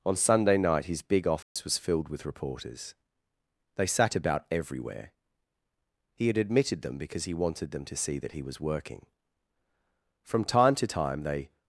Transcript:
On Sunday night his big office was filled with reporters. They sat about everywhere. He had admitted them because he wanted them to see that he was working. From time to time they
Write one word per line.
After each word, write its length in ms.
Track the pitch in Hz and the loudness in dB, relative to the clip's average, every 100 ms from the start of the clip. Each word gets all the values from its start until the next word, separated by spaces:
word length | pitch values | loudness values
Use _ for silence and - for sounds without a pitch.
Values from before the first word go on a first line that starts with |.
On 120 | 95 | 0
Sunday 420 | 95 - 113 104 98 | 0 4 6 6 6
night 280 | 92 78 | 4 2
his 180 | 82 82 | 0 -6
big 240 | - 98 85 | 2 2 2
office 360 | 80 - - | -2 -4 -10
was 140 | - - | -4 -4
filled 320 | - 82 73 | 0 -2 -2
with 160 | 73 | -8
reporters. 720 | 76 - 69 64 62 60 - - _ _ _ _ _ _ _ | -8 -6 -8 -6 -10 -12 -16 -18 _ _ _ _ _ _ _
They 100 | - | -2
sat 300 | 95 - 113 | 0 2 2
about 300 | 95 80 73 _ | 2 0 -2 _
everywhere. 640 | 85 76 65 60 53 - _ _ _ _ _ _ _ _ _ _ | -2 -2 -8 -8 -10 -14 _ _ _ _ _ _ _ _ _ _
He 120 | _ 117 | _ 2
had 100 | 110 | 2
admitted 440 | 104 123 139 82 | 4 4 2 -2
them 160 | 67 65 | -4 -8
because 280 | 76 87 | -8 -6
he 80 | 90 | -4
wanted 380 | 82 87 78 78 | 0 -2 -2 -6
them 140 | 73 | -6
to 120 | 71 73 | -8 -6
see 220 | - 71 | -4 -4
that 140 | 64 | -6
he 100 | 78 | -8
was 180 | 67 65 | -8 -6
working. 460 | 76 76 - 50 _ _ _ _ _ _ _ _ _ _ _ _ | -4 -4 -6 -16 _ _ _ _ _ _ _ _ _ _ _ _
From 220 | - 113 | -4 -2
time 300 | 107 123 127 139 | 2 6 6 4
to 120 | 113 | -2
time 360 | 85 73 69 | -2 -2 -2
they 260 | 76 71 69 _ | -2 -4 -6 _